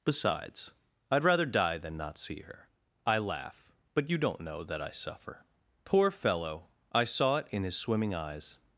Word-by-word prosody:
"Besides, - - 0 0.4
I'd 140 +3 +5
rather 175 -1 +6
die 85 - +2
than 80 0 -9
not 75 -1 -7
see - - -6
her; - - -18 0.4
I 110 -1 +5
laugh, 100 -2 -6 0.2
but 150 0 +1
you 170 - +3
don't 150 - 0
know 80 -1 -8
that - - -5
I - - -6
suffer!" - - -7 0.4
Poor 195 0 +6
fellow! 85 - -2 0.3
I 120 +1 +6
saw 130 +3 +3
it 155 - -6
in 100 -2 -2
his 90 -1 -2
swimming 110 -3 0
eyes. 75 -5 -7
110 Hz, 180 wpm, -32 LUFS, -, 0.4 s, rather